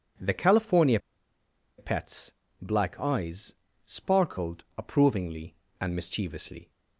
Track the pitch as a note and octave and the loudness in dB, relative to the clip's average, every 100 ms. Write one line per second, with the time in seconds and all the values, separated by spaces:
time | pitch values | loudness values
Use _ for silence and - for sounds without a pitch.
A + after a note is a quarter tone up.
0 | _ _ G2 G2 F3+ G#3+ - F3 D3 A2 | _ _ -4 2 4 4 4 4 6 2
1 | _ _ _ _ _ _ _ - - F2+ | _ _ _ _ _ _ _ -20 -4 -4
2 | - - - _ _ _ G2 G#2 F#2+ - | -4 -14 -14 _ _ _ -2 0 0 -2
3 | C#3 C3 E2+ F#2 - _ _ _ - - | -2 -2 -4 -8 -14 _ _ _ -12 -10
4 | - F#3+ F3+ - E2+ E2+ - - - C#3+ | 2 2 2 -2 -6 -6 -12 -12 -2 4
5 | C#3+ G#2 F2 D#2+ - _ _ _ F#2 F2 | 4 2 -4 -6 -10 _ _ _ -4 -2
6 | - - F2+ D#2 - - - _ _ | -4 -4 -4 -6 -10 -12 -18 _ _